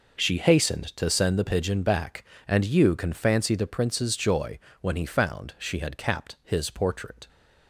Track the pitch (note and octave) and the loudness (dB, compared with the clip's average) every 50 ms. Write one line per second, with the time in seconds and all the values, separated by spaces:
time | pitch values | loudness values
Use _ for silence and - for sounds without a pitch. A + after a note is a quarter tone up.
0 | _ _ _ - - - F2+ E2+ - - E3 - - - - - - - - - | _ _ _ -4 -2 -2 -2 2 4 6 6 6 4 0 -2 -4 -6 -10 -6 -4
1 | F2+ E2 - - G2 F#2 F#2 G2 F#2+ - F#2 F2 D#2+ F#2+ G2+ G2 F2+ G#2+ G2+ F2 | -2 0 2 2 2 2 2 2 0 0 0 0 0 0 -2 0 2 2 0 0
2 | E2+ - _ - _ - - - - - G2+ G#2 G2+ G#2 C#3 F3+ D#3 G2 E2+ - | 0 -6 _ -18 _ -20 -20 -20 -4 0 2 2 2 4 4 6 6 6 4 2
3 | - E2+ E2 - - A2+ A2 A2+ G#2+ - A2+ F#2+ G#2+ - - - A#2+ A#2+ - - | -2 -4 -4 0 2 2 2 2 2 0 0 0 -2 -4 -2 -2 -2 -2 -2 -2
4 | B2 A#2 - - - A2 F2+ D2 C#2+ A#1+ - - _ - - _ - F#2+ D#2 E2+ | -2 -4 -2 0 2 2 2 2 0 -4 -10 -14 _ -20 -20 _ -4 -4 -2 -2
5 | E2 D#2 - - A2 D#2 A1+ G1+ G1+ - - _ - - - E2+ D2 D2 C#2+ - | -4 0 0 0 0 0 -2 -10 -12 -14 -14 _ -10 -6 -6 -4 -4 -6 -8 -6
6 | - - G2 D#2+ _ - - _ _ - - E2+ D2 - _ - G2+ F#2 - - | -4 -4 -4 -4 _ -14 -20 _ _ -2 -2 -2 -2 -4 _ 0 0 0 0 -4
7 | - - - - - _ _ _ _ _ _ _ _ | -12 -14 -16 -20 -20 _ _ _ _ _ _ _ _